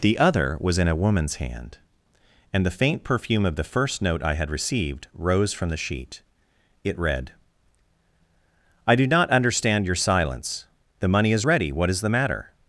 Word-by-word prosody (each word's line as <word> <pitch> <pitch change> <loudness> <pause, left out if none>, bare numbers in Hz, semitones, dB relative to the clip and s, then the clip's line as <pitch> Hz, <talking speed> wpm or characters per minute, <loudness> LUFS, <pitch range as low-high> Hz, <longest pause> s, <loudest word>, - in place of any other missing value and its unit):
The 105 +2 +3
other 70 +4 +3
was 90 0 0
in 90 - +3
a 80 - +2
woman's 85 -5 +1
hand, - - -10 0.7
and 95 -1 +1
the 90 - 0
faint 130 - 0
perfume 115 -4 0
of 90 -5 -1
the 80 - -3
first 125 - -2
note 85 -4 -1
I 75 -2 0
had 75 0 -4
received 75 -1 -3
rose 95 +3 0
from 95 -3 -5
the 80 - -4
sheet. - - -8 0.6
It - - -3
read: 75 -7 -3 1.5
"I 115 - +8
do 135 +2 +4
not 165 +6 +4
understand 120 -4 +3
your 90 0 -1
silence. 85 - 0 0.4
The - - 0
money 105 +3 +4
is 110 -2 +1
ready. 75 - +2
What 90 +5 0
is 95 0 0
the 110 - -2
matter?" 125 +4 -1
90 Hz, 180 wpm, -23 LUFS, 80-110 Hz, 1.5 s, I